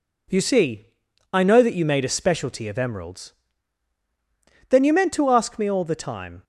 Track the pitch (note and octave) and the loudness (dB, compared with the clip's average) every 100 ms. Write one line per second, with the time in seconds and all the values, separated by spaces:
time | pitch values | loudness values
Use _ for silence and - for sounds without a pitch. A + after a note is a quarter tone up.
0 | _ _ _ F#3 - B3+ D3 G#2 _ _ | _ _ _ -4 2 2 2 -4 _ _
1 | _ _ _ F#3 F#3 A#3 A#3 F3+ D#3 C#3+ | _ _ _ 0 6 6 4 0 -2 0
2 | B2+ - F#3+ E3 C3 - G#2+ G2+ B2 G#2 | -2 -2 -2 -2 -6 -8 -8 -6 -6 -8
3 | E2+ F#2 - _ _ _ _ _ _ _ | -12 -16 -20 _ _ _ _ _ _ _
4 | _ _ _ _ _ _ _ C4 C#4 D#4+ | _ _ _ _ _ _ _ 4 4 2
5 | F#4 - C#4 B3 G#3+ - G3+ G3 E3 D#3 | 0 0 2 2 0 -6 -4 -2 -4 -6
6 | - G#2+ F2+ F2 | -8 -10 -12 -16